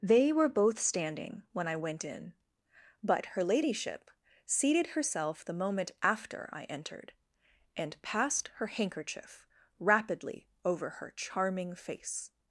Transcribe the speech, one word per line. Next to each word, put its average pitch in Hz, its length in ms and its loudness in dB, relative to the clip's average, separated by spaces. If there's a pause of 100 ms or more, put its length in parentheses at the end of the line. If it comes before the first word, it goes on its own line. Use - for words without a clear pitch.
They 240 300 6
were 311 160 6
both 220 300 4
standing - 640 -2 (100)
when 170 140 -2
I 160 80 -2
went 160 280 -4
in; 160 300 -10 (680)
but - 340 2
her 185 60 2
ladyship 220 640 0 (380)
seated 320 500 2
herself 160 480 -2
the 170 160 -4
moment 196 300 0 (100)
after - 500 0
I 151 120 -10
entered - 500 -10 (640)
and 156 240 -6
passed - 540 0
her 226 120 -4
handkerchief - 760 -6 (320)
rapidly 208 720 2 (180)
over - 360 -2
her - 120 -10
charming 185 600 -2
face. - 560 -10 (180)